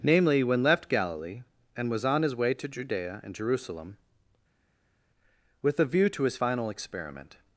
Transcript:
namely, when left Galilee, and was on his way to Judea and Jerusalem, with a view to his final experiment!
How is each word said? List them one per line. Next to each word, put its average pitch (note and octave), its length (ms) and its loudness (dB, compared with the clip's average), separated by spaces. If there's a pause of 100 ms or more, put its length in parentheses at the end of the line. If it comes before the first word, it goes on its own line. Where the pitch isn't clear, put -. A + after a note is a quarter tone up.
namely, D3+ 400 4
when B2 200 2
left D#3+ 260 4
Galilee, F#2 540 -2 (320)
and A#2+ 140 -2
was A2+ 160 -2
on C#3+ 180 2
his C#3+ 120 0
way A#2+ 180 0
to C#3 140 -6
Judea G#2+ 560 -6
and F#2+ 120 -12
Jerusalem, G#2+ 640 -4 (1600)
with C#3+ 180 0
a D#3 60 6
view F#3 240 4
to C#3+ 140 -2
his B2 140 0
final B2 360 -2
experiment! D2+ 680 -12 (200)